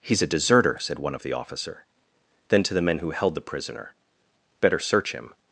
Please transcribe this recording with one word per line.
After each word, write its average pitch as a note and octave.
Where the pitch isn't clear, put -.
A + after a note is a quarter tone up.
"He's -
a F2
deserter," F2
said -
one C#2
of C2
the B1+
officer. -
Then G2+
to -
the F2+
men E2+
who E2
held F2
the C#2+
prisoner, A#1
"Better F2
search -
him." A#1